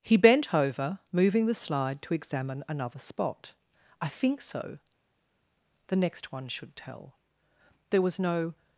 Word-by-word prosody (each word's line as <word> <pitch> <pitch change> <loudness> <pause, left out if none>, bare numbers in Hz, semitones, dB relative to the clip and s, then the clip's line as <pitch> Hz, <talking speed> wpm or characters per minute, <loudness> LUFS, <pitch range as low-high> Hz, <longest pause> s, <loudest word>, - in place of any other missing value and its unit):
He 225 - +6
bent 235 +1 +8
over, 140 +4 +1
moving 195 +5 +4
the 235 - +2
slide 140 - -3
to 170 - -2
examine 135 -3 -5
another 135 -4 -6
spot. 130 - -6 0.5
"I - - -1
think 270 +2 -1
so. - - -6 1.1
The 190 - 0
next 180 -2 -1
one 130 -1 -9
should 120 - -9
tell." - - -14 0.7
There 200 -2 +5
was 185 -1 0
no 170 -3 -1
170 Hz, 145 wpm, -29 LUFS, 140-195 Hz, 1.1 s, bent